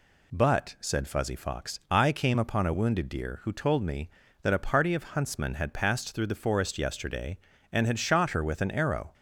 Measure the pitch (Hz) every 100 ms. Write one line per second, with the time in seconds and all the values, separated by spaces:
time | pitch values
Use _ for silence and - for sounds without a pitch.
0 | _ _ _ 92 139 120 - - - 73
1 | 69 69 69 64 - 62 - - _ 95
2 | 139 151 131 120 113 107 90 82 117 98
3 | 67 67 62 65 110 - 143 147 90 71
4 | 80 - - _ 98 98 - 135 165 170
5 | - 151 143 - 69 69 73 - 98 120
6 | - - 107 104 113 104 95 - 69 -
7 | 69 64 65 92 _ _ _ 113 117 113
8 | - 160 180 - 78 78 98 104 156 65
9 | - _